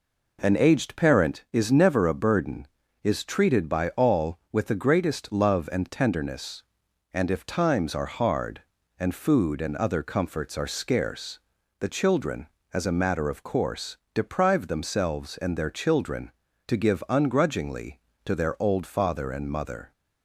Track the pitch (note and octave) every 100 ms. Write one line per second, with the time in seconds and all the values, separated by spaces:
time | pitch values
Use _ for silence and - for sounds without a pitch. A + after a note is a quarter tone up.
0 | _ _ _ _ G2+ G2+ C#3+ D3 - -
1 | D#3+ B2 D2+ - _ A#2 G#2+ C3+ F#3 C3+
2 | E2+ D2 A2 G#2 C#2+ B1 B1+ _ _ _
3 | G2+ G2+ - - G3+ A#2+ D#2 D#2+ E2+ -
4 | B2+ F2+ D#2 E2 _ G#2+ - G2+ C3 E3+
5 | E3+ - - G2+ G2+ F#2+ D2+ F#2 F2+ -
6 | B2+ E2 C#2 C2 - - _ _ _ _
7 | _ F#2 F#2 F#2 - - E3+ B2+ D#2 C#2+
8 | C#2+ - A#2 C#2+ A#1 - _ _ _ _
9 | F2+ - - C#3+ E2 D2 D#2 D2 G#2+ F2
10 | - G#2 F2 D#2+ C#2+ - C#2+ - - B2
11 | A#1 - - - _ _ _ _ G2 -
12 | F#3+ F3+ D2+ B1 D2 _ _ F#2 F#2+ F2
13 | F#2 E2+ D2 C#2+ - C3 D#2 A#1 - -
14 | _ - G#2+ - F#3 F#3+ F#2 D#2+ - G#2+
15 | F2 D2+ C#2 - F2+ E2 D#2 - - D#3
16 | F2+ B1+ B1+ _ _ _ - G#2 G#2 F#2
17 | - C3 D3 B2+ E3 G2+ D2 B1+ A#1 -
18 | _ _ - E2+ D#2+ - G#2+ F#2+ E2+ -
19 | F#2+ D2 C2+ C2+ C#2+ D2 C#2 A#1 - _
20 | _ _